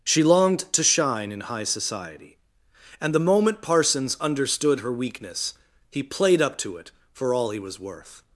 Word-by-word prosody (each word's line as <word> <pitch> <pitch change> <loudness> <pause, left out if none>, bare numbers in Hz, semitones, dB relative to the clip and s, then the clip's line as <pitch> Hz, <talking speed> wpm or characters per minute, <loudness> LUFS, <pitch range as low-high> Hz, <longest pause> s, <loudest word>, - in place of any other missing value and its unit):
She 160 - +4
longed 185 +2 +4
to 160 - +4
shine 130 -11 +3
in 100 -1 -10
high 115 0 -8
society, - - -5 0.6
and 155 0 -3
the 155 - +4
moment 210 +6 +2
Parsons 150 -6 +2
understood 145 -1 0
her 125 - -6
weakness 125 -1 -6 0.4
he 140 - -5
played 175 +4 +2
up 145 -3 0
to - - -6
it - - -19 0.2
for 130 -2 -3
all 120 -2 -1
he 105 +1 -7
was 95 -1 -12
worth. 95 +1 -16
145 Hz, 170 wpm, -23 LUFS, 120-165 Hz, 0.6 s, She